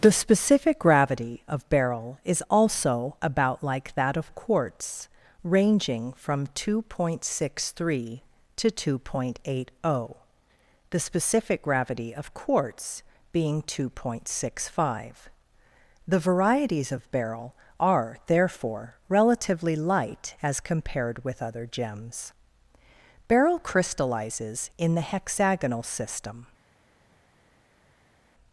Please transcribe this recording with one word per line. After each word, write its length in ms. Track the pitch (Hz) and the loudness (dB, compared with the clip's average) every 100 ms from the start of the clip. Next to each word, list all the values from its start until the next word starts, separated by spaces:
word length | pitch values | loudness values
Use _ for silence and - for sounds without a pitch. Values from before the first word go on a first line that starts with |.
The 100 | 214 | 8
specific 680 | - - 214 - 277 330 302 | 6 4 4 6 6 6 4
gravity 600 | 170 147 139 127 117 120 - | 6 8 6 0 -4 -10 -6
of 200 | 147 - | -8 2
Beryl 520 | 143 127 117 117 139 | 2 2 -2 -8 -8
is 180 | - 175 - | -2 -2 4
also 680 | 208 220 - 151 120 127 - | 4 4 4 0 0 -2 -4
about 440 | 156 135 131 131 | -2 2 2 0
like 300 | 143 131 - | -4 -4 -4
that 200 | - 131 | -2 0
of 180 | 165 - | -2 -6
quartz, 760 | - - 196 117 - - - - _ _ _ | -12 0 0 0 -6 -12 -12 -16 _ _ _
ranging 720 | 175 190 202 214 - 117 123 | 0 4 4 4 2 -4 -6
from 320 | - - 143 139 | -8 -4 -2 -4
two 280 | - - 214 | -6 -2 -2
point 420 | - - 170 165 | -4 -4 -2 -2
six 460 | - - 143 - - | -6 -4 -4 -4 -8
three 520 | - 170 139 117 120 _ _ _ | -4 -2 -2 -4 -12 _ _ _
to 160 | - 226 | -2 -2
two 280 | - 160 131 | 0 -2 -2
point 420 | - 139 127 117 | -4 -4 -4 -6
eight 280 | - 131 127 _ | -6 -6 -8 _
zero; 300 | 165 135 113 - _ _ _ _ _ _ _ | -2 -2 -4 -14 _ _ _ _ _ _ _
the 100 | 170 | -4
specific 640 | - 165 - 220 - 185 | -2 -2 0 0 0 -4
gravity 520 | 151 131 123 120 117 | 0 0 0 -4 -8
of 200 | 113 - | -10 -14
quartz 680 | - - 254 127 - - - - _ _ | -10 0 0 0 -8 -14 -14 -16 _ _
being 300 | 170 156 151 | -2 0 -2
two 260 | - - 131 | -6 -6 -6
point 400 | - 127 117 - | -6 -8 -8 -8
six 400 | - 123 - - | -6 -6 -8 -6
five. 460 | - 151 107 117 - - _ _ _ _ _ _ _ - | -2 -2 -2 -10 -18 -20 _ _ _ _ _ _ _ 0
The 140 | 185 | 0
varieties 720 | 170 180 196 269 285 160 135 | 2 2 4 2 2 -2 -2
of 180 | 127 _ | -6 _
Beryl 440 | 131 113 113 120 - - - | -2 -2 -6 -12 -18 -20 0
are 380 | 175 170 113 127 - | 2 2 0 -8 2
therefore 680 | 170 180 - 117 110 117 - _ | 4 4 0 -6 -6 -12 -18 _
relatively 680 | 196 226 240 - 170 170 156 | 4 6 4 0 0 0 0
light 580 | 160 190 107 - - - | 0 0 -2 -8 -16 -6
as 180 | 147 135 | -4 -4
compared 640 | - 165 - 143 120 120 | -2 -2 -2 -2 -4 -4
with 160 | 127 - | -8 -6
other 280 | 113 117 117 | -8 -8 -10
gems. 640 | - 113 104 117 - - _ _ _ _ _ _ _ _ _ - | -6 -6 -8 -12 -14 -14 _ _ _ _ _ _ _ _ _ 2
Beryl 320 | 233 302 349 | 4 4 2
crystallizes 1120 | - 185 180 - 131 117 110 - 110 117 - - | 0 0 0 -2 -2 -2 -4 -8 -8 -8 -12 -2
in 200 | 165 165 | 0 0
the 100 | - | -2
hexagonal 800 | 190 - - 196 190 135 120 | -6 -6 0 0 2 -2 -4
system. 640 | - - 113 - 107 117 120 _ _ _ _ _ _ _ _ _ _ _ _ _ _ _ _ _ _ _ _ | -6 -8 -8 -8 -12 -14 -20 _ _ _ _ _ _ _ _ _ _ _ _ _ _ _ _ _ _ _ _